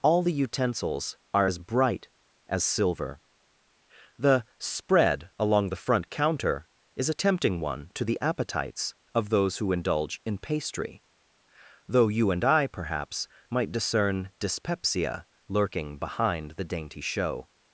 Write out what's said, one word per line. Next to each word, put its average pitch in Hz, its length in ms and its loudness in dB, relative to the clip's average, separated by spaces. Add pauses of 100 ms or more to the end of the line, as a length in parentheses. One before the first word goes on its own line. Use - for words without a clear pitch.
All 170 200 4
the 175 120 0
utensils 123 840 -2 (160)
are 98 140 6
as 90 140 0
bright 117 500 0 (380)
as 92 160 -2
silver. 80 580 -2 (960)
The" 127 260 4 (140)
spread" - 800 2
along 104 300 4
the 92 80 -4
front 104 320 0
counter 117 600 -2 (260)
is 131 140 -2
a 156 60 -2
tempting 139 460 0
one 71 340 -6
to 113 100 -4
the 110 160 0
appetites 104 760 -4 (200)
of 107 140 0
those 98 280 2
who 98 160 0
indulge 82 520 0
in 104 140 -4
pastry, - 640 -6 (880)
though 117 200 6
you 107 220 4
and 90 140 2
I, 143 220 4
perhaps, 80 600 -6 (220)
might 117 220 -2
discern 101 680 0
dyspepsia - 880 -4 (200)
lurking 87 520 -2
behind 85 540 -2
the 95 120 -6
dainty 78 360 -8
show. 73 480 -4 (240)